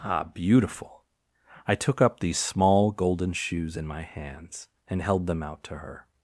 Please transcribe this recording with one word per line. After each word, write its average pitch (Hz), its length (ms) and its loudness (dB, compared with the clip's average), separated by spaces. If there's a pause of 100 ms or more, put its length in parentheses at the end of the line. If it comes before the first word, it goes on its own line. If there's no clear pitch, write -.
Ah, 85 200 0
beautiful! - 800 0 (640)
I 104 80 4
took - 260 0
up 123 200 4
these 85 180 0
small 98 540 4
golden 90 420 0
shoes 82 420 -4
in 80 100 -6
my 76 160 -8
hands 76 680 -14 (180)
and 92 140 -2
held 92 280 0
them 82 140 -2
out 76 240 -10
to 76 120 -12
her. - 300 -14 (160)